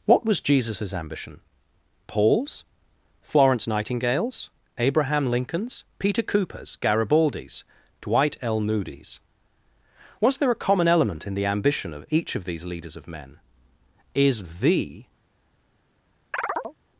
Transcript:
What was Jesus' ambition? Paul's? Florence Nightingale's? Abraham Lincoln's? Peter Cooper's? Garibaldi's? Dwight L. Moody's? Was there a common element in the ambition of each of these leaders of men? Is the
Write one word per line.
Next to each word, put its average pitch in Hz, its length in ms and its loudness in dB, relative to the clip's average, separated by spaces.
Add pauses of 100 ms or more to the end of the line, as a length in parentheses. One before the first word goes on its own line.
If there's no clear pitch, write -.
What - 200 4
was 220 140 2
Jesus' 113 540 0
ambition? 80 460 -8 (680)
Paul's? 131 580 0 (560)
Florence 135 480 2
Nightingale's? 123 800 -2 (280)
Abraham 139 520 0
Lincoln's? 147 540 -4 (140)
Peter 208 240 0
Cooper's? 180 560 -4
Garibaldi's? 113 840 0 (380)
Dwight 135 400 0
L. 110 200 0
Moody's? 98 580 -4 (1000)
Was 254 160 4
there 262 140 2
a - 140 -4
common 185 220 4
element 123 400 2
in 98 80 -4
the 98 120 0
ambition 104 460 0
of 73 180 -12
each - 240 0
of 95 100 -4
these 85 200 -6
leaders 85 320 -8
of 73 100 -14
men? 73 300 -14 (760)
Is 110 460 0
the 110 480 0 (1900)